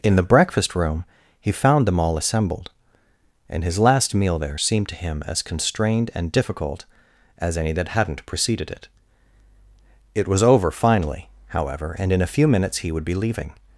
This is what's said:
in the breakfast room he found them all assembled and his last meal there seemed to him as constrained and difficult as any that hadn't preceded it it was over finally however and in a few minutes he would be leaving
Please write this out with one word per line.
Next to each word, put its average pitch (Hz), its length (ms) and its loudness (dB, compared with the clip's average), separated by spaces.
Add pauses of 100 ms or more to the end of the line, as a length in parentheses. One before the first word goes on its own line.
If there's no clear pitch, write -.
in 104 120 4
the 92 80 4
breakfast 127 520 4
room 82 300 -2 (340)
he - 120 -2
found 135 360 4
them 90 120 2
all 82 180 0
assembled 90 540 -2 (800)
and 80 140 -4
his 87 160 -2
last 123 360 4
meal 92 240 2
there 73 200 -6
seemed 107 320 -2
to - 60 -14
him 80 320 -6
as - 160 -6
constrained 110 720 -2
and 85 160 -4
difficult - 540 -4 (540)
as 85 180 -2
any 80 160 -2
that 82 160 -4
hadn't 80 360 -4
preceded - 460 -4
it - 160 -14 (1300)
it 104 120 0
was 98 160 2
over 113 280 4
finally 90 580 0 (180)
however 78 520 -6
and 92 140 0
in 92 80 2
a 87 60 2
few 151 200 2
minutes 98 320 0
he 85 120 -4
would 80 140 -4
be 85 100 -4
leaving 104 380 -6 (240)